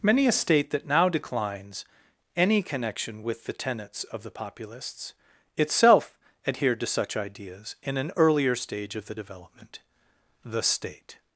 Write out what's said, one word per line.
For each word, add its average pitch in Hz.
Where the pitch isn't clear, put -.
Many 247
a 254
State 147
that 139
now 160
declines 101
any 196
connection 113
with 113
the 123
tenets 113
of 107
the 107
Populists, 110
itself 160
adhered 127
to 117
such -
ideas 101
in 139
an 147
earlier 147
stage 104
of 104
the 107
development 95
the 110
State. -